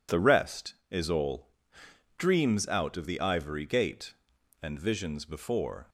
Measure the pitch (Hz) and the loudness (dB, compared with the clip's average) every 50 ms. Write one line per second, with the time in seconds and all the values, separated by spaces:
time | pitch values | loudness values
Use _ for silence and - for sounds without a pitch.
0 | _ - 85 85 92 135 139 - - - - - - - - _ _ _ - 90 | _ 0 2 4 6 6 6 6 4 0 -10 -12 -12 -14 -18 _ _ _ -4 -2
1 | 80 80 87 78 73 69 65 64 - _ _ _ _ _ _ - - - - _ | 0 0 0 0 0 0 -4 -6 -10 _ _ _ _ _ _ -20 -20 -20 -20 _
2 | _ _ _ - 170 180 190 170 151 123 107 104 - - 95 98 80 71 - 90 | _ _ _ -2 2 4 4 4 4 4 2 2 0 -2 -2 -2 -2 -2 -4 -6
3 | 78 80 90 - 92 95 90 87 73 76 76 76 76 - - 123 110 82 - - | -6 -4 -4 -2 0 0 0 0 -2 -4 -6 -6 -4 0 2 2 2 2 -2 -8
4 | - - - _ _ _ _ _ _ _ _ _ - 78 73 71 78 110 110 95 | -16 -18 -18 _ _ _ _ _ _ _ _ _ -8 -8 -8 -4 -2 -2 -2 -2
5 | 98 82 73 73 - - 78 - - - 120 107 76 58 50 50 - _ | -4 -6 -6 -8 -8 -10 -12 -10 -6 -4 -2 -2 -2 -4 -6 -10 -14 _